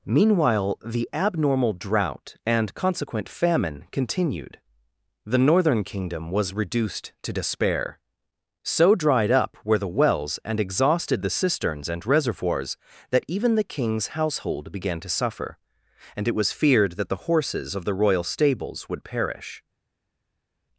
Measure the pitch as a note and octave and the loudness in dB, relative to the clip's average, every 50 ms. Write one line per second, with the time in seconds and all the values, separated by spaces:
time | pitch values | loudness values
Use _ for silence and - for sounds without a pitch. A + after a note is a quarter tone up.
0 | _ G#2 A2 C#3+ G#3 A3 G#3+ F3+ D#3 B2+ A2+ G#2 F#2+ G2 - _ - A#2 A2 A#2+ | _ 2 4 4 6 6 4 4 4 4 2 2 0 0 -2 _ -6 -4 -2 -2
1 | A#2 - - D3+ F3+ G#3 F3+ D#3+ D3+ C#3+ C3+ C3 B2+ A2+ G2 F2+ - G2 G#2+ G#2+ | -2 -2 -4 -2 -2 -2 0 0 0 2 2 2 2 0 0 -2 -2 0 2 2
2 | F#2+ D#2+ B1+ - _ - - _ _ A2+ A#2 A2+ A2+ G#2 - - - F#3 F3+ - | 2 0 -4 -8 _ -20 -20 _ _ 0 2 2 0 0 -2 -2 0 0 0 -2
3 | - - - A2 G2+ - - - F3 E3+ E3+ C#3 G2 D#2+ D2 C#2 - _ - C#3 | -6 -4 -4 -6 -6 -6 -2 0 2 2 2 2 0 -2 -4 -8 -14 _ -4 -4
4 | C3 - - - F3+ D#3 G2 D#2 B1+ - - _ _ _ _ _ _ _ _ _ | -2 -2 0 0 0 0 -2 -4 -6 -10 -16 _ _ _ _ _ _ _ _ _
5 | _ _ _ _ _ G#2 A#2 B2 C3 C#3+ E3 F#3 E3+ D#3+ B2+ A2 F#2+ - - G2 | _ _ _ _ _ 0 2 4 6 6 6 4 4 4 2 2 0 -2 -4 -4
6 | F#2 E2+ E2 D#2+ E2 E2 F2+ G#2 G2+ F#2 G2 G#2 G#2 E2+ - A#2+ A2+ G#2 - - | -4 -4 -4 -6 -6 -2 0 0 0 0 -2 -4 -4 0 0 -2 -2 -2 -4 -8
7 | - - _ _ - - F#2 F#2 F2 - - _ A2+ F#2+ E2+ D2 - - - _ | -12 -14 _ _ -8 -6 -4 -4 -4 -6 -2 _ 0 2 2 0 -2 -6 -8 _
8 | _ _ _ _ _ _ _ _ _ _ _ _ _ - - - E3 F#3+ A3 F3+ | _ _ _ _ _ _ _ _ _ _ _ _ _ -6 2 4 6 6 6 4
9 | D#3 D#3 C3+ A#2+ G#2+ G2+ B2 C3 G2+ - - - _ G#2 A2 G2 G2+ F2+ F2 A#2 | 4 2 4 4 4 4 4 2 2 0 -6 -10 _ 0 2 2 2 -2 2 2
10 | D3+ C#3 F#2 D2+ D2 D2 - - _ G2+ A2+ G#2 G#2 F#2 F#2 - C3 C#3+ E3 F3 | 4 4 4 0 -2 -4 -6 -8 _ -4 -2 -2 -2 -2 0 0 2 2 2 0
11 | - - C#3 G2+ F2 F#2+ - - F#3+ F3+ - - - F2 D2+ D2 D2 E2 E2+ E2+ | 0 -2 -2 -2 0 -4 -2 -2 -2 -2 -2 -2 -2 -4 -4 -4 -6 -6 -6 -4
12 | E2+ G#2+ C#3 D#3+ C#3+ B2+ G2 - F2+ F2+ E2 C#2 C#2 C2 - _ _ _ - - | 0 0 0 2 2 0 -4 -2 -2 -2 0 -2 -4 -6 -10 _ _ _ -20 -20
13 | - _ - B2+ - - F3 G3 A3 A#3+ A3+ G#3+ G#3 - - - B2 A2+ A2 A2 | -6 _ -2 -2 0 0 -4 0 2 2 2 2 0 -2 -4 -4 -2 0 0 -2
14 | - - - D#3+ D#3 D#3 - - - F#2+ D#2 D2 D2+ E2 E2+ F#2+ F2+ F#2+ E2+ E2 | -4 -6 -4 -2 -2 -2 -4 -4 -4 -4 -4 -4 -6 -8 -8 -4 -4 -4 -4 -4
15 | F2+ F#2+ - - C3 A#2 - - - - - _ _ _ _ _ _ _ _ _ | -6 -6 -4 -2 -2 -4 -2 -4 -8 -8 -8 _ _ _ _ _ _ _ _ _
16 | - - - - G#2 A#2 G2 G#2+ G#2 - - - D3+ D3 C3 A2+ G2+ F2+ E2+ F#2+ | -20 -12 -8 -2 -2 0 0 0 0 -2 0 2 4 4 6 6 4 2 0 -4
17 | G2 - G2 - - - E3+ D#3+ C#3+ - - D2+ C2+ C#2 F#2+ G2 E2+ G#2 G2 F#2+ | -4 -4 -4 -6 -2 0 0 0 0 -2 -6 -6 -6 -4 -6 -4 -2 -2 0 2
18 | G#2+ G#2 F#2+ F2 E2+ - - - D3+ D3 C3 F#2+ - C#2 C#2 - - - F2+ D2+ | 2 2 2 2 0 -4 -2 2 2 2 2 0 -6 -8 -8 -12 -8 -8 -8 -8
19 | _ - - A#2+ G#2 C#2+ - - - - - - _ _ _ _ _ _ _ _ | _ -8 -4 -4 -2 -4 -4 -8 -12 -14 -16 -16 _ _ _ _ _ _ _ _
20 | _ _ _ _ _ _ _ _ _ _ _ _ _ _ _ | _ _ _ _ _ _ _ _ _ _ _ _ _ _ _